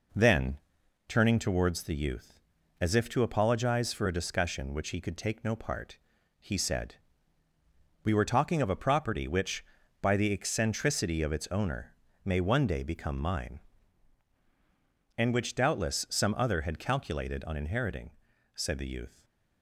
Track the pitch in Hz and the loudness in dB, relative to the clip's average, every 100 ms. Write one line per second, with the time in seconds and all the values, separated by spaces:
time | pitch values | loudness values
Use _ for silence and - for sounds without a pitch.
0 | _ 104 117 80 65 67 _ _ _ _ | _ 4 6 6 2 -4 _ _ _ _
1 | - 120 113 113 107 90 90 87 - 76 | -2 4 4 4 2 2 2 0 -6 -2
2 | 73 60 - - _ _ _ _ 90 113 | -2 -4 -10 -20 _ _ _ _ 2 2
3 | 110 131 113 - 107 120 123 120 117 - | 2 0 0 2 2 2 0 0 -2 -2
4 | 101 87 - - 87 - 67 73 - 87 | -2 0 -2 -2 -2 -2 -6 -6 -6 -6
5 | - 87 107 107 110 113 - - - - | -6 -4 -6 -4 -4 -4 -6 -8 -8 -20
6 | _ _ _ _ - 95 - 65 55 - | _ _ _ _ -6 -4 -2 -4 -4 -14
7 | _ _ _ _ _ _ _ _ _ _ | _ _ _ _ _ _ _ _ _ _
8 | 104 107 101 123 151 165 127 - - 147 | 2 4 6 4 4 2 2 0 2 0
9 | 151 80 65 87 95 - - _ _ _ | 0 -4 0 0 0 -6 -12 _ _ _
10 | 98 101 104 98 - - 110 104 147 - | 2 4 2 0 -2 0 0 2 -2 0
11 | 95 80 76 76 - 98 101 60 - _ | -2 0 0 -2 -2 -2 -2 -4 -10 _
12 | _ _ 101 92 90 135 123 69 69 82 | _ _ 0 0 2 2 2 0 -4 -6
13 | - 69 78 87 60 65 - _ _ _ | -4 -2 -2 -4 -6 -14 -20 _ _ _
14 | _ _ _ _ _ _ _ _ _ _ | _ _ _ _ _ _ _ _ _ _
15 | _ - 120 120 117 - 135 156 80 - | _ 0 2 2 0 0 0 2 -2 -2
16 | - - 104 107 123 87 78 80 - 135 | -4 0 0 2 0 0 -2 -4 -2 -4
17 | - 76 67 69 - 76 76 117 113 82 | -2 -4 -4 -6 -4 -6 -4 -2 -4 -6
18 | 82 - _ _ _ - - 71 67 62 | -12 -20 _ _ _ -8 -4 -4 -4 -6
19 | 60 - _ _ _ _ | -10 -16 _ _ _ _